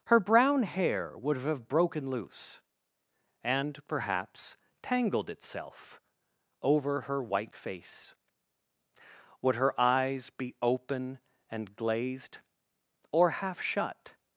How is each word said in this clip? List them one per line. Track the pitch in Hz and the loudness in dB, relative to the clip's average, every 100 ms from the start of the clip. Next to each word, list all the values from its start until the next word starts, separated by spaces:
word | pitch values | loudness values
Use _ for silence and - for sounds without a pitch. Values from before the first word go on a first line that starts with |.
| - | 6
Her | 233 | 4
brown | 190 226 262 285 | 8 6 6 4
hair | 202 185 170 101 82 90 | 2 2 2 2 -2 -4
would | 127 135 | -2 -2
have | 135 143 113 | -2 -4 0
broken | 147 175 156 135 | 2 2 0 -2
loose, | 127 90 - - - _ _ _ _ _ _ _ _ | -4 -4 -12 -18 -20 _ _ _ _ _ _ _ _
and | 120 135 147 147 - | -2 0 -2 -8 -6
perhaps | 143 110 92 101 - - - _ _ | -4 0 -2 -4 -14 -18 -20 _ _
tangled | - 247 233 120 87 | -2 0 2 0 -2
itself | 80 - - 76 - - - _ _ _ _ _ _ | -10 -10 -10 -10 -14 -20 -20 _ _ _ _ _ _
over | 131 151 139 143 | 2 2 2 -4
her | - 139 | -4 -4
white | 117 98 113 | 0 -2 -2
face. | - 113 92 - - - _ _ _ _ _ _ _ _ _ - - - - | -10 -10 -10 -12 -18 -18 _ _ _ _ _ _ _ _ _ -20 -20 -20 -2
Would | 131 117 | 0 2
her | 135 - | 0 4
eyes | 123 131 131 135 - | 2 4 0 -4 -10
be | - 127 - | -8 -8 0
open | 123 127 - 135 127 131 _ _ _ | 0 0 -2 -6 -4 -10 _ _ _
and | 110 101 104 | -8 -8 -4
glazed, | 113 113 127 131 - - _ _ _ _ _ _ _ | -2 -2 -2 -6 -12 -20 _ _ _ _ _ _ _
or | 160 175 | 4 4
half | - 190 180 | 2 -6 -6
shut? | - - 185 - - _ _ | -4 -2 -4 -6 -20 _ _